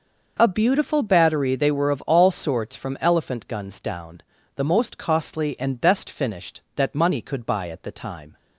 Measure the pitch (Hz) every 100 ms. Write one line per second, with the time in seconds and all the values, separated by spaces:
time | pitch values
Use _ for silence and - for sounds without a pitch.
0 | _ _ _ - 220 196 226 269 - 302
1 | 208 180 160 156 135 131 147 143 143 139
2 | - 170 185 - - 123 110 - 135 135
3 | 170 170 - 123 - 110 98 - 117 87
4 | 82 85 _ _ _ - 143 190 247 -
5 | - 160 - - 151 - 135 127 170 202
6 | - - 127 92 - - _ - 135 147
7 | 170 139 - 131 117 107 90 80 - -
8 | 110 85 76 - _